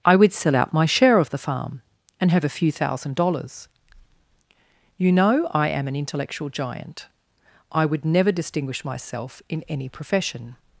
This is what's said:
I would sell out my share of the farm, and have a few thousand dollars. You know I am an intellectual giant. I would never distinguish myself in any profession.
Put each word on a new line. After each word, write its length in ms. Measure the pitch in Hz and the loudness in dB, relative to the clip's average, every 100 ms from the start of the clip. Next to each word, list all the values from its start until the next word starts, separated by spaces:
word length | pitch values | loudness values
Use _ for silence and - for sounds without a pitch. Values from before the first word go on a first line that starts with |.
I 120 | 175 | 6
would 180 | 190 208 | 6 6
sell 220 | - 160 | 4 0
out 180 | 135 - | 2 2
my 120 | 156 | 2
share 340 | 160 - 262 226 | 2 4 6 6
of 100 | 147 | 2
the 80 | 139 | -4
farm, 440 | - 127 - 131 _ _ _ _ | -6 -6 -6 -12 _ _ _ _
and 120 | 180 | 2
have 120 | 170 | 2
a 60 | - | 0
few 220 | - 160 | 0 -2
thousand 440 | - 139 135 139 | 0 -4 -4 -6
dollars. 520 | 135 175 170 127 - - _ _ - _ _ _ _ _ _ _ _ _ _ | -2 0 -2 -8 -16 -20 _ _ -20 _ _ _ _ _ _ _ _ _ _
You 140 | 185 | 4
know 360 | 180 196 269 339 | 4 4 2 0
I 180 | 151 151 | -2 0
am 180 | 143 135 | -2 -4
an 80 | |
intellectual 540 | 139 143 147 139 - 147 | -4 -4 -6 -6 -8 -8
giant. 580 | 139 127 120 - - - _ _ _ _ _ _ | -6 -8 -8 -14 -16 -20 _ _ _ _ _ _
I 140 | 160 | 0
would 200 | 156 151 | 2 0
never 260 | 156 175 190 | 2 2 2
distinguish 540 | 175 - 156 135 131 | 0 -4 -6 -6 -8
myself 560 | 139 123 - 113 117 - _ | -8 -8 -8 -10 -10 -14 _
in 140 | 160 - | -10 -6
any 220 | 147 131 | -8 -8
profession. 680 | - 156 196 - 123 117 123 _ _ | -12 -4 -2 -2 -10 -16 -18 _ _